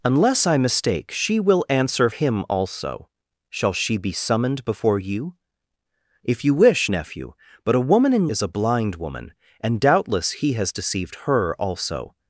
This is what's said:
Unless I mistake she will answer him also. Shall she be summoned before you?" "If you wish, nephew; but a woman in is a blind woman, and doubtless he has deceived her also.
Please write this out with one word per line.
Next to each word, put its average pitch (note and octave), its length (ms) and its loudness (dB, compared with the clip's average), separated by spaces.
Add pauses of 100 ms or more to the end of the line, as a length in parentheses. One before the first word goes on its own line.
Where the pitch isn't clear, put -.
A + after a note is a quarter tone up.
Unless F3 440 4
I D#3+ 100 4
mistake B2 540 0
she - 280 0
will F#3+ 300 2
answer C3 420 2
him A2+ 380 0
also. F#2 600 -4 (420)
Shall G2+ 220 -2
she - 240 -2
be F#2+ 160 -4
summoned B2+ 520 -2
before G#2+ 340 0
you?" G2+ 360 -6 (880)
"If B2 220 -4
you C#3+ 100 4
wish, G3 340 4
nephew; D2+ 460 -4 (320)
but A2+ 100 2
a B2+ 60 2
woman A3+ 320 4
in F#3 180 2
is C#3+ 140 -2
a G2 60 -2
blind G#2+ 480 0
woman, C#2 360 -10 (280)
and A2+ 200 -2
doubtless C#3 520 2
he D3 220 -2
has G#2+ 180 -4
deceived - 420 -6 (120)
her G#2+ 300 0
also. E2+ 580 -6 (140)